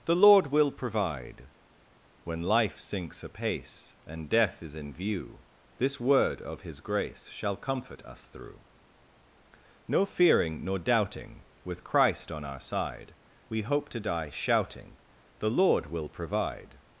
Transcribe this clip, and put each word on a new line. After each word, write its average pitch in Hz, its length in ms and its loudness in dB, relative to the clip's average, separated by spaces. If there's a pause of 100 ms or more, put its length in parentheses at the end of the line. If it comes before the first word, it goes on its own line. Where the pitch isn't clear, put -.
'The 170 100 2
Lord 196 320 8
will 143 240 4
provide.' 76 760 -2 (760)
"When 82 180 -2
life 104 380 2
sinks - 440 -6
apace, 85 720 -6 (100)
And 80 240 -8
death 110 340 2
is 76 100 -10
in 73 200 -8
view, 85 480 -4 (360)
This 131 220 0
word 120 420 2
of 78 200 -6
his 78 180 -8
grace 95 500 -4
Shall 101 260 -4
comfort 127 480 -6
us - 240 -14
through. 53 340 -14 (1300)
No 165 180 2
fearing 95 600 4
nor 95 140 0
doubting, 82 640 -2 (200)
With 90 200 -6
Christ 123 480 2
on 76 120 -4
our 69 160 -8
side, 69 560 -6 (320)
We 110 140 -2
hope 143 280 -2
to 120 100 -6
die 85 320 -2
shouting, 87 680 -2 (400)
'The 107 140 0
Lord 131 360 4
will 78 220 -2
provide.'" 80 680 -4 (220)